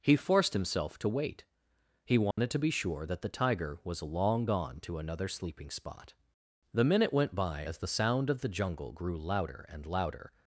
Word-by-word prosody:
He 145 - +8
forced 190 +5 +4
himself 95 -4 -1
to - - +1
wait. - - -3 0.6
He 125 - +5
wanted 110 +3 +2
to 150 - +1
be 155 +2 +2
sure 85 - -1
that 90 +1 -5
the - - -3
tiger 95 - 0
was 85 -2 -5
long 100 +9 +1
gone 100 -7 -1
to 85 - -7
another 80 +4 -4
sleeping 80 -6 -7
spot. - - -10 0.6
The 115 +1 +4
minute 205 - +5
went 140 -6 +3
by 85 -6 -2
as 80 +2 -7
the 90 - -5
sound 125 +8 +2
of 140 -4 +1
the - - -1
jungle 90 -7 -3
grew 85 +1 -5
louder 95 +5 -3
and 75 -2 -12
louder. 90 -1 -3
95 Hz, 195 wpm, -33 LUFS, 85-120 Hz, 0.6 s, He